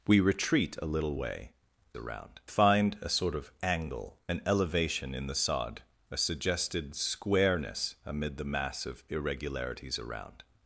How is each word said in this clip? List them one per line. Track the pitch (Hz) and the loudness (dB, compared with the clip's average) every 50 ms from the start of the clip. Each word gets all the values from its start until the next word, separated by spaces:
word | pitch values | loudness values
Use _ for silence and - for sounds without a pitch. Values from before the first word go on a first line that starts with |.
| _ | _
We | - 104 101 | 8 8 8
retreat | 92 95 95 - - - 165 151 90 - - - | 8 6 4 4 2 2 2 2 2 0 -4 -6
a | - | -4
little | 78 76 80 78 76 71 | -2 0 0 0 0 -2
way | 71 67 57 50 50 50 - _ _ _ _ _ _ _ _ - | -2 -4 -4 -4 -6 -10 -14 _ _ _ _ _ _ _ _ -14
around | 57 57 57 55 52 - - - - _ | -10 -8 -8 -8 -8 -10 -14 -18 -20 _
find | - - - 104 101 101 104 104 101 - - | -4 4 6 6 8 8 6 4 2 0 -2
a | - - | -4 -2
sort | - - 92 87 73 | -2 0 0 0 0
of | 73 69 - _ _ | -2 -6 -8 _ _
angle, | - 92 90 82 80 71 67 57 50 50 - _ _ - | 0 0 0 0 -2 -4 -6 -6 -8 -10 -14 _ _ -4
an | 87 - - | -4 -2 2
elevation | - 101 101 95 82 80 85 82 78 - - - 65 65 | 2 4 4 2 2 2 2 2 2 0 -4 -6 -6 -6
in | 65 67 | -4 -4
the | 67 67 | -4 -2
sod, | - - - 76 65 58 60 57 - - _ _ _ _ _ | -2 -2 0 0 -2 -2 -6 -8 -12 -18 _ _ _ _ _
a | - | -4
suggested | - - - 82 71 - 92 87 85 - - - 87 76 71 71 | -2 -2 -2 -2 -2 0 0 0 0 -2 -2 -2 -4 -4 -6 -8
squareness | - - - - - - 104 101 95 98 95 92 87 71 50 - - - - - _ _ | -6 -4 -6 -6 -6 0 2 4 6 6 6 4 2 -2 -4 -4 -6 -6 -6 -6 _ _
amid | - 73 73 76 76 69 | -6 -4 -2 -4 -4 -4
the | 71 73 | -4 -4
mass | 71 71 69 67 67 65 - - | -4 -2 -2 -2 -4 -6 -6 -8
of | 64 62 - _ _ | -8 -8 -10 _ _
irregularities | - 78 73 71 71 67 73 71 67 65 64 62 62 - - 65 - - | -6 -4 -2 -2 -4 -4 -6 -6 -4 -4 -4 -6 -6 -8 -8 -8 -8 -8
around. | 57 58 57 53 50 - - - - _ _ _ _ | -6 -8 -8 -8 -10 -12 -16 -20 -20 _ _ _ _